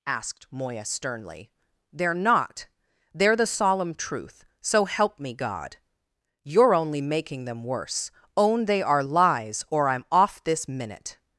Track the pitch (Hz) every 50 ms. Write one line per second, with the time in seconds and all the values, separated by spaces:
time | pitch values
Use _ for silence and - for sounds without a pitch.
0 | _ 143 135 117 - - - _ - _ - 131 131 127 120 107 107 - - -
1 | - 131 120 113 107 85 80 78 101 _ _ _ _ _ _ _ _ _ - 147
2 | 180 175 170 175 190 226 240 170 117 - _ - - _ _ _ _ _ _ _
3 | _ _ - 160 196 208 226 226 233 220 - - 214 190 190 190 180 170 156 -
4 | - - - 117 69 - - _ - _ _ _ - - - 214 202 185 - -
5 | 208 208 - - 143 131 117 131 135 110 98 82 71 65 - _ _ _ _ _
6 | _ _ _ _ _ _ _ _ _ 143 151 208 247 254 196 165 160 156 151 147
7 | 139 143 151 160 160 - 151 131 127 123 117 117 117 120 131 113 76 - - -
8 | - - _ _ _ _ _ 196 208 214 226 233 226 202 208 196 - 113 147 143
9 | 135 139 147 170 180 180 151 120 110 110 107 - - _ 156 151 143 135 131 123
10 | 123 _ 160 180 196 208 - - _ 160 160 156 - - 131 131 120 107 98 -
11 | _ - - _ _ _ _